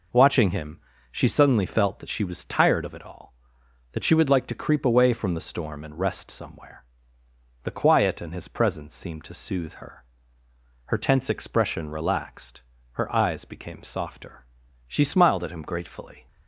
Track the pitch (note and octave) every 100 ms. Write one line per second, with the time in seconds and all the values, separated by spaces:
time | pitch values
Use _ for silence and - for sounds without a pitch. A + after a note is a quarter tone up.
0 | _ B2 C#3 - G2 F#2 D2+ E2 _ _
1 | _ - A#2 - C#3+ A#2 F#2 - G2+ -
2 | - - F#2+ F2 - - E3 F#2+ D#2+ D2+
3 | - - - _ _ _ _ _ _ -
4 | - D#3+ C#3+ C3+ - A2+ - D3+ C3 A#2
5 | B2+ A#2 G2 E2+ - - D#2 D2 D2+ D2+
6 | F#2+ - - - D#2 E2 - - _ _
7 | _ _ _ _ _ _ - - D3+ D#3
8 | G2 - E2+ F2 - - A2 E2+ D2 -
9 | F2+ D#2+ - F2+ - F#2+ D#2 - - -
10 | _ _ _ _ _ _ _ _ - A2
11 | - C3+ - G#2+ - A#2 A2+ - D#2 D#2
12 | D#2+ F2+ - - - - _ _ _ -
13 | A2 A2+ G2 D#2+ - - - E2+ - F#2+
14 | F2 - - - _ _ _ _ _ -
15 | C#3+ F#3 E3+ F#2+ E2+ E2 D2+ F2 F2 -
16 | - - - _